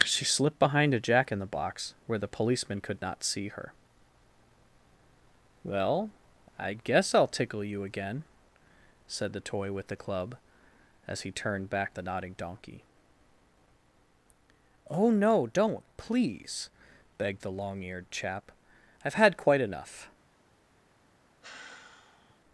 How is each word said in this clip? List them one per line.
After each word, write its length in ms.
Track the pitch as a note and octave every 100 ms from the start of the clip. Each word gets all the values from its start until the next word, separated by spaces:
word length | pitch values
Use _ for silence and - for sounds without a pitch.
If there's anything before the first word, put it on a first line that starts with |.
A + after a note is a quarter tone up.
She 200 | - -
slipped 340 | C#3 - C#3+ -
behind 340 | C#3+ D3 D3
a 60 | A#2+
Jack 320 | - A#2+ C3
in 80 | G2+
the 60 |
Box, 480 | G2 D2 F2 - - - -
where 120 | A2+
the 80 | G2+
Policeman 540 | - A2 C3 - G2
could 220 | - G2
not 200 | F#2 -
see 260 | - - G2+
her. 260 | - - - _ _ _ _ _ _ _ _ _ _ _ _ _ _ _ _ _ _
"Well, 460 | - G2 F#2+ D#3 G#3+ - _ _ - -
I 160 | F#2+
guess 400 | A2 - D3 F#3+
I'll 140 | A3 C#3
tickle 360 | - B2 G#2+
you 200 | G#2 G2+
again," 400 | G2 G#2 G2 B2+ - _ _ _ _ - - _ -
said 240 | - G#2
the 160 | G2+ -
toy 240 | G#2 G2
with 180 | G2 -
the 120 | G2+
club, 360 | - F#2+ F#2+ B2+ _ _ - _ - _ -
as 140 | G2
he 100 | G2
turned 380 | - A2 G2 F#2+
back 280 | G2 G2
the 100 | -
Nodding 300 | F#2 F#2 F#2
Donkey. 500 | F#2 F2 F#2+ - G2+ _ _ _ _ _ _ _ _ _ _ _ _ _ _ _ _ _ _ _ _ -
"Oh, 220 | D#3 A#3
no, 360 | G#3+ G#3 A3 A#2
don't, 380 | F3+ A3 A#2+ - -
please!" 720 | - B3 F3+ F#2+ - - - _ - - _ -
begged 240 | G2+ G2+
the 80 | G2+
long 320 | F#2+ G2 G2
eared 280 | F2+ F#2 F2+
chap. 400 | - F#2+ F#2+ - - _ - - _
"I've 160 | C#3+ -
had 160 | G#3+ E3+
quite 240 | - C#3+
enough. 480 | A2+ D#2+ - - - _ _ _ _ _ _ _ _ _ _ _ _ _ - - - - - - - _ _ _ _